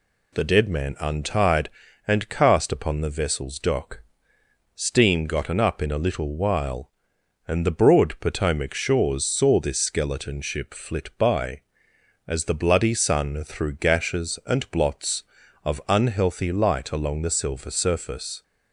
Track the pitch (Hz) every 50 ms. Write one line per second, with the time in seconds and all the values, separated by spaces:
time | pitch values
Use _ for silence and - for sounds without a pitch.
0 | _ _ _ _ _ _ _ - 80 78 90 104 113 101 87 73 69 69 67 -
1 | - 76 76 76 76 - - 107 101 90 80 78 73 - - - - - _ _
2 | _ - 107 107 - _ - - 151 131 101 85 - - - - - 80 76 76
3 | 78 76 73 78 76 69 - - 67 65 67 - - 87 76 64 - _ - -
4 | - _ _ _ _ _ _ _ _ _ _ _ _ _ _ - - - - 123
5 | 117 101 87 82 80 78 82 76 73 - 82 101 113 95 - - 80 73 73 73
6 | 80 90 - - 78 73 73 80 95 104 98 80 71 65 64 64 65 _ _ _
7 | _ _ _ _ _ _ _ _ _ - 82 85 82 87 78 - 110 135 214 156
8 | 95 78 - - - 85 - - 98 90 80 73 69 67 - - - - 135 127
9 | 98 71 67 69 - - - - 139 139 123 92 73 76 - - - - - 85
10 | 76 71 69 67 - 73 71 73 73 - - 78 - _ - - - - 82 80
11 | - - _ _ 107 120 104 71 62 64 65 - _ _ _ _ _ _ _ _
12 | _ _ _ _ _ - 82 80 - - 82 78 87 85 90 92 113 113 117 -
13 | - - 82 73 73 71 71 76 76 - - - 80 76 71 - - 82 82 82
14 | - - - 87 82 80 - - _ - 123 135 - _ - 82 76 73 69 _
15 | - - - - _ _ _ _ - _ _ _ _ 76 76 71 - - 101 104
16 | 117 127 98 101 95 90 - - 98 87 87 98 107 101 78 67 67 - - 78
17 | 76 73 73 78 80 85 - - - 73 67 64 - - - - - 92 87 -
18 | - - 64 60 - - - - _ _ _ _ _ _